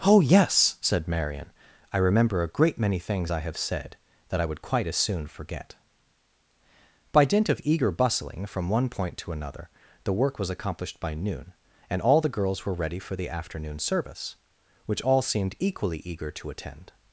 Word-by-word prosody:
"Oh, 205 +2 +9
yes," 185 +4 +7
said 80 - +1
Marion. 75 -4 -4 0.4
"I 100 - +2
remember 95 +1 +4
a 85 - 0
great 155 - +2
many 100 -4 +1
things 90 -1 -3
I 85 -2 -1
have 80 0 -7
said, - - -4 0.3
that 90 - -2
I 85 - +2
would 80 -2 -6
quite - - -1
as - - -4
soon 85 -7 +1
forget." - - -11 1.4
By 150 -1 +8
dint 210 +9 +2
of - - +2
eager 155 -2 +3
bustling 120 -6 0
from 95 -3 -5
one 120 +5 +2
point 95 -7 -5
to 85 - -6
another, 75 -3 -9 0.4
the 95 - +1
work 135 +6 0
was 100 -2 -2
accomplished 95 - -6
by 80 -2 -4
noon, 90 +1 -6 0.4
and 90 0 -2
all 135 +7 +6
the 155 -5 -2
girls 95 -3 -2
were 100 - -1
ready 85 0 -4
for 95 0 -7
the 90 -1 -5
afternoon 80 -3 -8
service, 75 - -3 0.5
which 105 - -2
all 130 +1 +4
seemed 105 -7 -1
equally 105 - -2
eager 80 -3 -7
to - - -9
attend. - - -12
95 Hz, 185 wpm, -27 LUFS, 85-125 Hz, 1.4 s, Oh